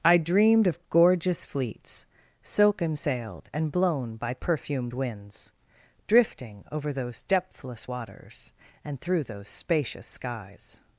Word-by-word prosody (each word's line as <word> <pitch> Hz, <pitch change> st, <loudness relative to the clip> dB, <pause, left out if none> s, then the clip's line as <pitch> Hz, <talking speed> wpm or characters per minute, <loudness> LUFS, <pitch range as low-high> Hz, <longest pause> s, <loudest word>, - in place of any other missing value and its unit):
"I 175 Hz, +1 st, +8 dB
dreamed 210 Hz, +7 st, +5 dB
of 170 Hz, -3 st, +1 dB
gorgeous 175 Hz, +1 st, +5 dB
fleets, 130 Hz, -6 st, -3 dB, 0.3 s
silken 205 Hz, -6 st, +4 dB
sailed 125 Hz, -7 st, -2 dB
and 155 Hz, 0 st, -1 dB
blown 145 Hz, -10 st, 0 dB
by 120 Hz, +2 st, -3 dB
perfumed 130 Hz, -4 st, -2 dB
winds, 110 Hz, -6 st, -4 dB, 0.5 s
drifting 125 Hz, -, +2 dB
over 150 Hz, -1 st, -3 dB
those 125 Hz, -3 st, -4 dB
depthless 140 Hz, -, -2 dB
waters 125 Hz, -2 st, -7 dB, 0.3 s
and 140 Hz, -3 st, -7 dB
through 175 Hz, -2 st, 0 dB
those 105 Hz, -5 st, -10 dB
spacious 155 Hz, -1 st, 0 dB
skies. 110 Hz, -6 st, -3 dB
145 Hz, 120 wpm, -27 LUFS, 120-175 Hz, 0.5 s, I